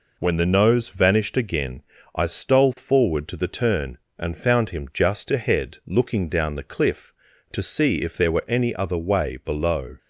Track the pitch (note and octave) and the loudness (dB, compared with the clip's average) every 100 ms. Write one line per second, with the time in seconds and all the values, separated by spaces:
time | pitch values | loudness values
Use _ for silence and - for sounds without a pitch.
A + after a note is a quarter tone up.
0 | _ _ F2+ E2+ F2 F#2+ A2 B2 - F#2 | _ _ 0 2 2 4 4 2 -2 2
1 | F#2 G#2+ G#2 C#3 A2+ D#2 C2+ B1+ _ _ | 4 4 0 -4 -2 -4 -4 -8 _ _
2 | _ - E2+ - - C3+ C3+ B2 - C3+ | _ -4 -2 -4 2 4 4 0 0 2
3 | A2 D#2 D2+ D#2+ F2 - A#2+ F2+ C#2 - | 4 0 -4 -4 -4 -2 0 0 -2 -10
4 | _ - E2+ E2 B2 A#2+ A2 E2 C#2 - | _ -8 -6 -2 0 0 0 -6 -8 0
5 | F2+ G#2 - C3 A#2 E2+ C2 - - F#2+ | 0 0 -4 -4 0 0 -2 -12 -2 0
6 | - A2 E2+ E2+ D#2 D2 - - C#3 D2 | 0 -2 0 0 -2 -4 -10 0 0 0
7 | - _ _ _ _ - - - D3+ E2 | -14 _ _ _ _ -8 -6 0 0 0
8 | E2 - E2+ D#2+ - A#2+ A#2+ - F#2 F2 | -4 0 2 0 -2 -2 -2 -2 -4 -4
9 | E2+ G2 C#2+ B1+ - D2+ E2 D#2+ B1+ C#2 | 0 0 0 -6 -6 -2 0 -2 -6 -14